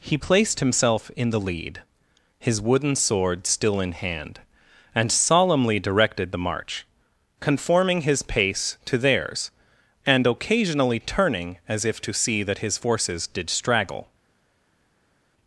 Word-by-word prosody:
He 155 - -1
placed 185 +9 +2
himself 120 -5 +2
in 120 -2 -1
the 110 -1 -1
lead, 90 -4 -7 0.6
his 110 -4 -1
wooden 135 +5 +1
sword 95 -5 +1
still 105 -3 +1
in 90 -2 -3
hand, 85 -4 -7 0.6
and 115 -1 +2
solemnly 160 - +4
directed 100 -1 +1
the 100 - -6
march, 90 -1 -6 0.5
conforming 175 +5 +2
his 145 -3 +1
pace 95 -6 0
to - - -1
theirs - - 0 0.6
and 130 -2 +5
occasionally 135 - +1
turning 90 - -2
as 110 0 -2
if 110 -1 -2
to - - -7
see 110 -4 +1
that 100 -1 -4
his 105 -5 -2
forces 110 -8 -1
did - - -7
straggle. - - -1
115 Hz, 130 wpm, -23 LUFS, 95-140 Hz, 0.6 s, and